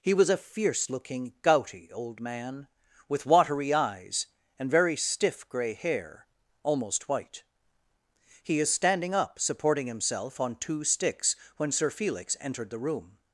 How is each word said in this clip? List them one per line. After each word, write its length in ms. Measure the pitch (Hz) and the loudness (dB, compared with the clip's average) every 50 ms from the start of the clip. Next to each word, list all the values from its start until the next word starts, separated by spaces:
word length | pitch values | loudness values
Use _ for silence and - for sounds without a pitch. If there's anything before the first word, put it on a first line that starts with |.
He 120 | _ 185 196 | _ 4 6
was 160 | 190 190 185 | 6 6 6
a 80 | 190 | 4
fierce 520 | 180 - - - 214 220 180 120 - - - | 0 -2 -10 -6 0 0 0 0 0 -4 -4
looking, 440 | 131 127 _ - 135 127 127 120 _ _ - | -4 -6 _ -8 -8 -6 -8 -8 _ _ 4
gouty 460 | 170 156 143 - - - 92 82 - - | 6 6 6 4 -2 -14 -16 -18 -12 -10
old 280 | 107 120 117 113 104 | -8 -8 -8 -10 -10
man, 480 | 117 120 120 120 120 127 135 139 139 _ _ _ _ _ _ - _ | -10 -8 -8 -8 -8 -8 -10 -12 -14 _ _ _ _ _ _ -20 _
with 180 | _ 143 139 - | _ -4 -4 4
watery 480 | 127 156 175 170 - 147 143 143 139 147 | 6 8 8 8 6 0 -2 0 2 2
eyes, 540 | 156 143 110 98 92 92 98 - - - _ _ _ _ _ _ | 2 2 0 -2 -8 -12 -8 -6 -6 -6 _ _ _ _ _ _
and 140 | _ 135 131 | _ -2 2
very 240 | 143 165 180 170 151 | 4 4 4 4 0
stiff 520 | - - - - - 214 185 - - - _ | -2 -4 -4 0 0 0 0 0 -4 -16 _
grey 240 | - 123 120 113 107 | -4 -2 -2 -2 -4
hair, 520 | - - 170 151 107 85 78 - - - _ _ _ _ _ _ _ _ | -4 -2 -2 -2 -2 -4 -8 -18 -20 -20 _ _ _ _ _ _ _ _
almost 440 | 143 151 135 117 101 - - - | 0 0 0 -2 -4 -4 -6 -2
white. 360 | - 139 120 82 _ - - _ _ _ _ _ _ _ _ _ _ _ _ _ _ _ _ _ _ - - | -2 -2 -4 -4 _ -18 -20 _ _ _ _ _ _ _ _ _ _ _ _ _ _ _ _ _ _ -20 -16
He 180 | _ - 160 147 | _ -2 0 0
is 140 | 151 147 - | 2 0 0
standing 400 | - - 180 196 180 170 180 190 | 2 4 2 2 2 -2 0 0
up 260 | 196 165 - - - | 0 0 0 -4 -6
supporting 460 | - - 139 - - 151 151 147 131 | -4 -4 -4 0 2 2 2 2 -2
himself 540 | 123 117 110 - - - 98 104 131 - - | -6 -6 -4 -4 -4 -4 -4 -6 -8 -4 -4
on 160 | 131 123 117 | -4 -4 -4
two 280 | - - - 160 151 147 | -8 -6 -6 -6 -4 0
sticks 520 | - - - 185 151 - - - - - - - - _ | -2 0 2 0 -2 -2 0 -2 -2 -2 -2 -10 -20 _
when 140 | - 156 147 | -4 -4 -2
Sir 200 | 135 - 160 143 | 0 0 0 -2
Felix 440 | - - 214 196 120 90 - - 165 - | -2 -2 -2 -2 -2 -4 -4 -6 -6 -6
entered 320 | - 139 127 - 117 101 | -4 -8 -6 -6 -8 -8
the 80 | 117 113 | -8 -6
room. 400 | 123 156 160 113 85 87 98 _ _ _ | -4 -4 -4 -4 -8 -12 -20 _ _ _